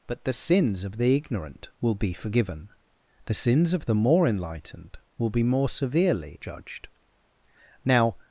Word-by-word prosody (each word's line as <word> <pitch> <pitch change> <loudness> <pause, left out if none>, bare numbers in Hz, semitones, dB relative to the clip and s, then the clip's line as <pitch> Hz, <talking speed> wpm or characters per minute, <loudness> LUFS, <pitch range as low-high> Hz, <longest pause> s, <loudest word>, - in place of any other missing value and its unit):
But 120 - -9
the 130 - 0
sins 120 - +2
of 100 +2 -9
the 125 +3 +3
ignorant 105 - -7
will 115 -2 0
be 100 -2 -4
forgiven; 100 -3 -4 0.6
the 110 - 0
sins 145 +10 +5
of 180 -4 -2
the 115 - 0
more 155 +11 +3
enlightened 85 -7 -7 0.2
will 115 - -1
be 115 +2 -1
more 130 +3 +1
severely 135 - -1
judged. - - -12 1.0
Now 115 -6 +3
120 Hz, 150 wpm, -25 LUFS, 100-135 Hz, 1.0 s, sins